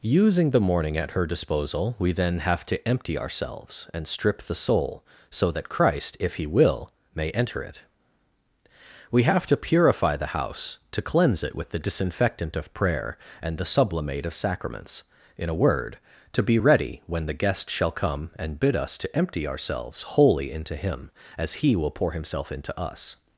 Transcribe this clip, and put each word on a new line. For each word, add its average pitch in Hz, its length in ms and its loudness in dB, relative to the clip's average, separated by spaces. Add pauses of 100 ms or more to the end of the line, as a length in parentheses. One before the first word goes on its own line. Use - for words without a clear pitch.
Using 175 460 6
the 127 100 4
morning 85 380 2
at 80 140 -2
her 90 160 0
disposal, 80 720 -2
we 90 120 2
then 87 280 0
have 87 260 0
to - 220 -4
empty 113 320 -2
ourselves, - 760 -8
and 80 140 -6
strip - 340 0
the - 140 -6
soul, - 480 0 (260)
so 90 220 2
that 82 180 -8
Christ - 500 0
if - 180 -2
He 80 100 -4
will 80 440 2 (220)
may 80 180 -2
enter 113 300 -2
it; - 200 -14 (1300)
we 120 120 6
have 175 220 4
to 147 100 4
purify 131 600 4
the 69 100 -6
house, - 520 -6 (120)
to - 120 -4
cleanse 151 400 2
it 76 100 -6
with - 160 -6
the - 80 -4
disinfectant 92 800 -2
of - 180 -6
prayer 71 420 -2 (280)
and 82 160 -4
the - 60 -4
sublimate 78 600 0
of 85 80 -4
Sacraments; - 680 -6 (340)
in 82 120 -4
a 80 40 -2
word, 80 460 0 (340)
to - 80 2
be 113 160 4
ready 110 520 2
when 82 200 -2
the 73 60 -4
Guest - 360 -2
shall 85 220 0
come 78 480 -4
and 78 200 -6
bid 135 180 2
us 67 220 -2
to - 180 -4
empty 92 320 -2
ourselves 62 540 -6
wholly 73 500 4
into 78 240 -6
Him, 76 340 -4 (260)
as 80 180 -2
He 139 200 4
will 76 160 2
pour 85 220 -2
Himself 78 400 -4
into - 260 -8
us. - 380 -8 (200)